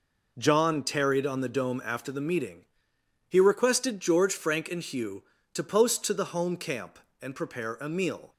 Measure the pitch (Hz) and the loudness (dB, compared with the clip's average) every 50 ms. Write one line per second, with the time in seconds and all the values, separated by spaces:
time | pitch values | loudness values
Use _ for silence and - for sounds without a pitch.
0 | _ _ _ _ _ _ _ 123 113 147 147 156 160 165 156 147 - - - 147 | _ _ _ _ _ _ _ 0 2 4 4 6 4 2 0 -2 -4 -2 0 0
1 | 143 139 135 139 135 143 131 131 131 123 113 131 127 127 123 127 117 110 120 117 | 2 2 2 0 0 -2 -4 -4 -4 -2 -2 -2 -2 -2 -4 -4 -4 -6 -6 -6
2 | - 139 131 139 143 160 180 170 127 98 85 85 _ _ _ _ _ _ _ _ | -6 -8 -8 -6 -4 -2 -2 -2 -2 -4 -10 -18 _ _ _ _ _ _ _ _
3 | _ _ _ _ _ _ - 185 185 202 196 - 240 254 240 - - 262 220 185 | _ _ _ _ _ _ 4 6 6 6 6 4 2 2 2 2 0 -2 -6 -2
4 | - 180 165 170 190 196 190 - - 160 151 160 160 - 175 175 160 - - 127 | 0 2 4 4 4 2 0 -4 -2 -2 -2 -2 -2 -6 -8 -8 -8 -6 -6 -6
5 | 113 101 98 98 _ _ _ _ _ _ _ - 139 - 190 208 233 233 226 - | -6 -6 -8 -12 _ _ _ _ _ _ _ -8 -6 2 4 4 6 6 4 -2
6 | - - 202 175 185 - - 175 175 180 175 175 - 165 139 113 92 85 _ - | -2 -2 -2 -2 -2 -4 -2 -2 -2 -2 -4 -4 -4 -6 -6 -6 -6 -12 _ -20
7 | _ _ _ _ 127 131 135 - 170 - - 123 110 113 113 - 139 151 160 185 | _ _ _ _ -12 -12 -6 -8 -8 -6 -6 -6 -6 -6 -6 -6 -8 -6 -4 -2
8 | 190 156 110 82 - - _ | -2 -2 -2 -6 -10 -18 _